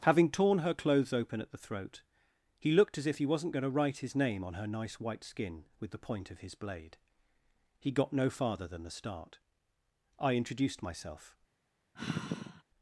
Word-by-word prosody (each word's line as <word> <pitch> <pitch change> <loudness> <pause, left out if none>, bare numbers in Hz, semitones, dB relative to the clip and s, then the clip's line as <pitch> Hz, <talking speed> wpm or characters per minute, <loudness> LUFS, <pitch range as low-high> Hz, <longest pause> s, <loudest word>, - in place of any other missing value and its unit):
Having 165 0 +8
torn 195 +2 +6
her 170 0 +2
clothes 140 -5 +3
open 115 -2 -1
at - - -11
the - - -11
throat, 100 -3 -9 0.6
he 155 - +2
looked 205 +3 +7
as 150 - -3
if 155 -1 +1
he 145 - +2
wasn't 165 +4 +1
going 135 -2 0
to 135 - +1
write 145 0 +2
his 130 -3 -7
name 120 -9 +2
on 90 -1 -8
her 105 +3 -6
nice 110 0 -5
white 115 -1 -5
skin 85 - -7
with - - -8
the - - -9
point 95 -2 -7
of 90 - -15
his 95 0 -12
blade. 90 -6 -10 0.8
He 140 - -1
got 140 +1 +2
no 135 -1 +4
farther 110 -9 -2
than 85 -1 -11
the 85 - -12
start. - - -10 0.8
I 140 -3 +3
introduced 125 +3 0
myself. - - -10
130 Hz, 185 wpm, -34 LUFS, 100-145 Hz, 0.8 s, Having